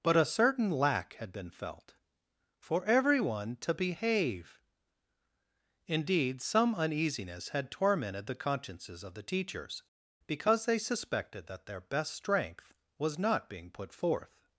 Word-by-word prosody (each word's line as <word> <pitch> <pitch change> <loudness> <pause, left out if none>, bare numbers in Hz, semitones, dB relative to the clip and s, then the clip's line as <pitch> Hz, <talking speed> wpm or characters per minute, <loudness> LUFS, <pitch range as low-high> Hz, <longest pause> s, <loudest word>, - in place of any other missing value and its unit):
But 165 0 +5
a 160 - +8
certain 235 - +4
lack 145 -2 +2
had 110 -4 -10
been 90 -3 -10
felt; - - -11 0.6
for 175 +3 -2
everyone 220 - +3
to 165 - -1
behave 180 - -1 1.3
indeed, 155 -5 +1
some 230 - +4
uneasiness 150 - -2
had 140 -2 -3
tormented 105 - +1
the 130 - -5
consciences 95 -11 -5
of 95 -3 -12
the 105 - -12
teachers 190 - -4 0.5
because 220 +9 +3
they 230 -1 +3
suspected 220 +1 -4
that 95 -1 -12
their 100 -2 -9
best 155 +12 -3
strength 195 - -2 0.2
was 155 +1 -2
not 220 +4 +1
being 90 -3 -12
put - - -11
forth. - - -3
155 Hz, 135 wpm, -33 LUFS, -, 1.3 s, a